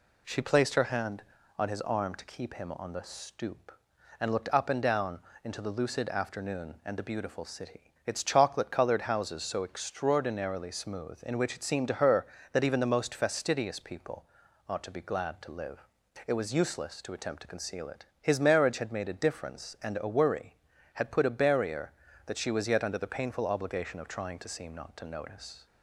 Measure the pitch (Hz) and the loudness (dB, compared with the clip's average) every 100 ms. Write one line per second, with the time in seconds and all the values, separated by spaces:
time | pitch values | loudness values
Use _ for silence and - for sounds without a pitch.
0 | _ _ - - 131 147 131 - 123 123 | _ _ -4 -4 6 6 6 4 2 0
1 | 113 101 - _ _ - 104 104 - 110 | -2 -6 -14 _ _ -2 0 0 0 0
2 | 95 92 - - 117 - 90 - 90 87 | 0 -4 -14 -10 -8 -8 -8 -8 -8 -10
3 | - - - - 107 - - - _ _ | -10 -14 -14 -8 -8 -8 -18 -20 _ _
4 | - - 113 113 - 139 135 127 120 107 | -20 -4 0 0 2 2 2 0 2 2
5 | 98 85 - - 117 107 104 104 123 - | 0 -6 -14 -14 -10 -6 -4 -2 -2 -2
6 | 120 98 95 - 98 95 80 78 - 98 | -2 -2 -4 -4 -4 -6 -6 -10 -8 -8
7 | 101 110 92 - 82 - 95 - _ _ | -6 -6 -6 -10 -12 -12 -14 -14 _ _
8 | - 110 - 139 139 - - - 123 113 | -6 -4 4 8 8 6 0 4 4 4
9 | 123 110 95 80 - 104 92 - - - | 2 -2 -2 -6 -4 -2 -4 -6 -10 0
10 | 139 147 127 104 98 95 87 - - 98 | 2 4 2 -2 -2 -4 -6 -8 -6 -6
11 | 80 80 - 120 123 - - 143 127 120 | -8 -10 -4 0 0 -2 -2 0 0 4
12 | 143 107 - - - 135 139 131 123 120 | 6 6 2 -20 -2 2 4 2 4 2
13 | - - 110 - - 143 107 - - 85 | 0 -2 -2 0 -2 0 -2 -6 -12 -12
14 | - - _ _ _ _ - 95 - 90 | -10 -12 _ _ _ _ -6 -6 -6 -12
15 | - 98 87 78 - 80 73 69 _ _ | -4 -2 -2 -6 -12 -8 -8 -10 _ _
16 | _ - - 117 107 139 175 - 76 - | _ -12 -2 0 2 2 0 -2 -8 -10
17 | - 90 - 76 - 90 - 90 73 - | -12 -8 -8 -8 -12 -10 -8 -8 -10 -12
18 | - _ - 139 143 156 135 - 113 113 | -20 _ 0 4 6 8 6 2 -4 -4
19 | 98 95 156 - 65 64 - - 107 101 | -4 2 0 0 -10 -10 -14 -8 -6 -4
20 | 107 113 151 101 - _ _ _ _ - | 0 4 4 2 -6 _ _ _ _ -6
21 | 120 - 131 120 143 139 92 78 76 _ | 0 4 2 4 4 4 2 -2 -8 _
22 | - - - 107 123 110 104 110 107 98 | -20 -20 -8 -2 2 2 4 4 4 -2
23 | 98 - 127 120 101 101 95 95 85 90 | -4 -4 -4 -2 -2 -2 -2 -4 -4 -8
24 | 80 - 92 87 - - 85 82 - - | -8 -6 -6 -8 -10 -10 -10 -10 -14 -12
25 | 80 80 78 98 - - _ _ | -10 -8 -10 -14 -16 -18 _ _